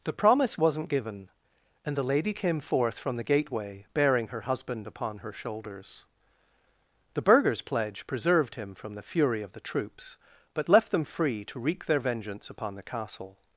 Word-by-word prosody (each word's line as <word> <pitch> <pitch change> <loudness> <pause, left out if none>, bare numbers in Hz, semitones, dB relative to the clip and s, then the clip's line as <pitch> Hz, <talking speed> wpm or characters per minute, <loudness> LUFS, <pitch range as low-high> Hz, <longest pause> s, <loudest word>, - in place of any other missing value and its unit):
The - - -3
promise 245 +4 +5
wasn't 155 0 +2
given, 110 -9 -3 0.6
and 145 -1 -3
the 140 - +1
lady 145 +10 +1
came 180 -7 -1
forth 120 -3 0
from 130 -3 -3
the 115 - -4
gateway, 105 -9 -1
bearing 130 -6 +4
her 115 -3 -7
husband 120 -3 -4
upon 110 -1 -6
her 105 0 -9
shoulders. 105 -2 -10 1.1
The - - -2
burghers' - - +6
pledge 105 -3 -3
preserved 155 -1 +2
him 100 -6 -9
from 105 +3 -11
the 105 - -9
fury 135 - +1
of 100 -3 -10
the - - -13
troops - - -6 0.4
but 155 - -1
left 215 +5 +8
them 160 - +1
free 135 -10 -2
to 130 - -9
wreak 160 +9 -2
their 155 -2 +3
vengeance 110 -5 -4
upon 105 -2 -7
the 100 - -12
castle. 100 -4 -8
120 Hz, 175 wpm, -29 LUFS, 105-150 Hz, 1.1 s, left